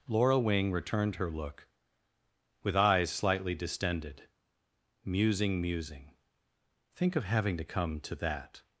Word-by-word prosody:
Laura 125 +3 +4
Wing 100 -4 +2
returned 105 +2 -1
her 90 -3 -2
look, 75 -2 -8 1.0
with 100 -2 -1
eyes 95 -3 +5
slightly 95 -2 0
distended, 85 -4 -4 0.8
musing 100 -1 +1
musing. 80 -4 -6 0.8
'Think 180 0 0
of 150 -9 0
having 105 -2 +1
to 80 - -6
come 80 -2 -3
to - - -7
that!' - - -5
95 Hz, 125 wpm, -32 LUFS, 85-105 Hz, 1.0 s, eyes